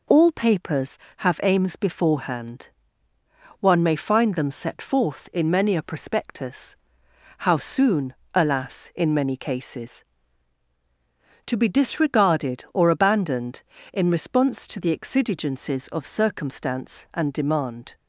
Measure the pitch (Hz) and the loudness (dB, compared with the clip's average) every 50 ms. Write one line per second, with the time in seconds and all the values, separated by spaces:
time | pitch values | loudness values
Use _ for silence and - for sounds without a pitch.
0 | _ _ 285 302 339 339 - - - 233 214 180 _ - 156 139 135 - - _ | _ _ 6 6 6 4 2 2 2 2 2 2 _ -2 -2 -2 -2 -4 -8 _
1 | - - _ - - 185 170 - - 202 190 190 185 185 - _ - 185 - - | -18 -20 _ -2 0 0 0 2 2 2 2 4 2 0 0 _ -2 -4 0 2
2 | 180 160 156 139 - - 127 120 117 117 120 123 - - _ _ _ _ _ _ | 2 2 2 0 -2 -6 -8 -8 -8 -10 -12 -14 -18 -20 _ _ _ _ _ _
3 | _ _ _ _ _ _ _ _ - - - _ - 190 180 170 170 170 160 147 | _ _ _ _ _ _ _ _ -20 -20 -12 _ 2 4 4 6 4 2 2 0
4 | - - 208 226 240 220 180 165 147 139 - - - 151 - - - - - 269 | 0 2 2 4 4 2 2 0 -2 -2 -4 -4 -6 -6 -6 -6 -6 0 0 2
5 | 233 156 135 - - - - 175 160 160 175 185 202 214 196 160 - - - - | 2 0 -2 -6 -18 -6 -4 0 0 2 2 2 2 2 0 0 -2 -6 -10 -10
6 | - - - 220 - - _ - 139 123 120 - - - - _ _ _ _ _ | -6 -4 -4 -4 -4 -6 _ -10 -10 -8 -8 -12 -16 -16 -18 _ _ _ _ _
7 | _ _ _ _ _ - - _ - 180 170 147 - - - - 277 254 190 147 | _ _ _ _ _ -20 -18 _ 0 2 2 2 0 -4 0 2 2 4 4 2
8 | 135 127 - _ _ _ - 190 160 151 143 131 131 - - - - - _ - | -2 -4 -8 _ _ _ 0 2 2 2 0 -2 -2 -6 -12 -14 -14 -14 _ -2
9 | 175 156 151 147 139 135 131 127 - 156 131 127 - - - 123 117 120 - - | 0 2 2 2 2 0 -2 -4 -4 -4 -4 -4 -6 -10 -10 -12 -12 -12 -16 -20
10 | _ _ _ _ _ _ _ _ _ _ _ _ _ _ _ _ _ _ _ _ | _ _ _ _ _ _ _ _ _ _ _ _ _ _ _ _ _ _ _ _
11 | _ _ _ _ _ _ _ _ _ - 247 196 233 208 180 277 269 - - - | _ _ _ _ _ _ _ _ _ -4 0 0 0 2 4 2 2 2 2 0
12 | 311 294 - 226 202 185 165 151 - 131 127 - - - _ 196 170 170 165 156 | 0 2 4 4 4 4 2 2 0 -4 -6 -6 -10 -6 _ 2 4 4 4 4
13 | 196 196 214 214 185 160 135 123 120 123 123 - _ _ _ - - - - 202 | 4 4 4 2 0 0 -2 -2 -4 -6 -10 -12 _ _ _ -20 -20 -8 -2 0
14 | 180 175 170 160 - - - 247 262 269 233 - - - - 190 165 170 160 - | 2 2 2 0 -2 0 2 2 2 2 0 -4 -10 -10 -8 -4 -2 -2 -2 -2
15 | - - - 269 247 - 185 - - 147 135 - - - 135 131 - - - 160 | -6 -2 -2 0 0 0 -4 -2 -2 -4 -4 -4 -4 -4 -4 -4 -4 -6 -6 -6
16 | - - - - 214 214 - - 156 135 - - - 139 127 131 - - - - | -6 -4 -2 0 0 0 0 -4 -6 -6 -6 -4 -4 -4 -4 -4 -8 -10 -12 -12
17 | - _ - 180 160 143 135 - 143 143 156 151 135 123 117 117 113 - - _ | -12 _ -4 -2 -2 0 0 0 0 0 0 0 -2 -4 -8 -12 -16 -18 -20 _
18 | _ | _